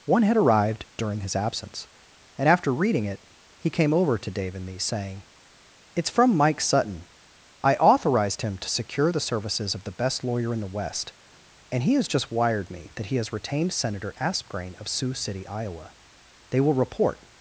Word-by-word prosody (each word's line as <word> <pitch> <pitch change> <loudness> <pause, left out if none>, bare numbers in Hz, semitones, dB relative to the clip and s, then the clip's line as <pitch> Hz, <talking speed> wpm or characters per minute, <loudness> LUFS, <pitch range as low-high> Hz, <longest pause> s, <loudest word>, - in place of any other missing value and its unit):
One 230 - +5
had 220 +2 +4
arrived 110 - +4
during 105 -2 -3
his 95 -1 -4
absence, - - -4 0.5
and 135 +2 0
after 165 -4 +5
reading 180 - +1
it, 100 -1 -7 0.3
he 165 - -1
came 155 -3 +2
over 160 -8 +3
to 105 0 -8
Dave 95 0 -5
and 95 -1 -9
me, 95 0 -11
saying: 100 -2 -4 0.7
"It's 170 - +1
from 240 -5 +5
Mike 150 +1 +4
Sutton. 100 -11 +1 0.6
I - - +6
authorized 105 -1 +4
him 100 -4 -4
to 90 - -7
secure 140 +7 +1
the 155 -3 -1
services 110 -4 -1
of 95 - -10
the 105 - -7
best 125 +8 -2
lawyer 120 -1 -2
in 115 - -3
the 100 - -6
West, 100 +2 -5 0.6
and 125 -1 -1
he 255 - +4
has 270 - +2
just 145 -6 -1
wired 115 -5 0
me 90 -3 -14
that 115 - -6
he 130 - -1
has 110 -2 -3
retained 145 - -2
Senator 105 -4 -3
Aspgrain 90 -2 -4
of 105 - -14
Sioux 130 +2 -1
City, 95 -6 -5
Iowa. 100 -6 -9 0.6
They 130 - +3
will 150 +2 +4
report 125 -2 0
115 Hz, 190 wpm, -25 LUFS, 100-140 Hz, 0.7 s, I